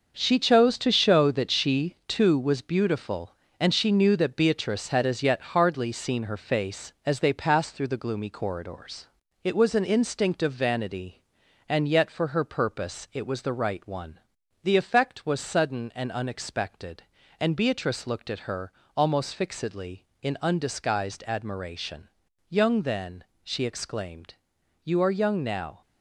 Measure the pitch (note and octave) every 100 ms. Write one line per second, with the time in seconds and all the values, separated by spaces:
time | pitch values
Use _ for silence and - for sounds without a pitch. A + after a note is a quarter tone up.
0 | _ - - B3 - A#3 A#3+ - B3+ G3
1 | - E3+ C#3+ C3+ B2 - C#3+ C3+ E3 _
2 | - - G#3 C#3+ C3+ C3+ - F3 G3 D3
3 | - F#2 E2+ _ _ _ F3+ - A3 G3+
4 | G3 G3+ D3 C3+ D#3+ D3+ - G#2 - C3
5 | B2+ A#2+ C3+ B2 - F3 F3 C#3 A#2 A2+
6 | - B2 A2 G#2 - A#2 G2 - - _
7 | - C#3 D3 C#3 D#3+ D3+ D#3+ - C3+ B2+
8 | A#2+ G#2+ G#2 - G2+ F2 F2 E2+ - -
9 | - _ _ _ F#3 F#3+ A3+ A3 F3+ A3
10 | A#3+ - G3 F3 D#3 B2+ B2 A#2+ G#2 F#2+
11 | F#2 - _ _ _ _ - D3+ D3 D#3+
12 | D#3 - D#3+ D#3+ C#3+ - A2+ - F2 -
13 | - C3+ A2+ C3 C#3 B2 A2 F#2+ - F#2+
14 | E2 E2 _ _ _ _ F#3 F#3+ - A#3+
15 | C4 - - C#3+ - F3 D#3 B2+ A#2 -
16 | B2+ G2+ B2+ - - - G2 _ F2+ E2
17 | _ _ _ _ D#3+ D#3 A#3 B3 D3 A#2+
18 | - A#2 - G#2 - F#2+ F#2 _ _ -
19 | D3+ C#3+ C#3 - F3+ - A2+ G2 F2+ F#2+
20 | _ _ C#3 C#3+ D#3+ F3 C#3+ - B2 G#2+
21 | G2 - - A2 G#2+ F#2+ F2+ E2+ - D2+
22 | - _ _ _ _ F3+ A3 A#3 C#3 G#2
23 | F2+ F2+ - _ - - B2 - - A2+
24 | F#2 E2 E2+ _ _ _ _ _ - F3
25 | F#3 G3 G#3 G#3 B2 G2 E2 - _ _